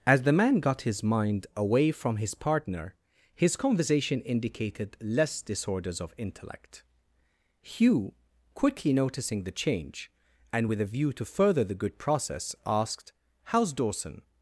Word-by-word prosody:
As 130 0 +7
the 145 - +5
man 230 - +6
got 135 -4 0
his 110 -2 -3
mind 105 -2 +1
away 120 +9 +4
from 120 -7 -3
his 110 -1 -3
partner, 95 - -3 0.4
his 175 -1 +3
conversation 150 - +2
indicated 110 -4 -4
less 145 +8 +1
disorders 95 -4 -4
of 85 -2 -9
intellect. 105 -6 -12 0.8
Hugh, 235 +1 +3 0.4
quickly 275 - +1
noticing 130 -6 0
the 95 - -7
change, - - -4 0.4
and 115 -1 +1
with 110 -1 -1
a 105 - +1
view 135 +8 -1
to - - -7
further 200 0 +4
the 100 - -5
good 100 +2 -5
process, 150 -2 -2
asked, 110 +1 -1 0.3
"How's 230 -9 +2
Dawson?" 105 -8 -3
120 Hz, 140 wpm, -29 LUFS, 105-150 Hz, 0.8 s, As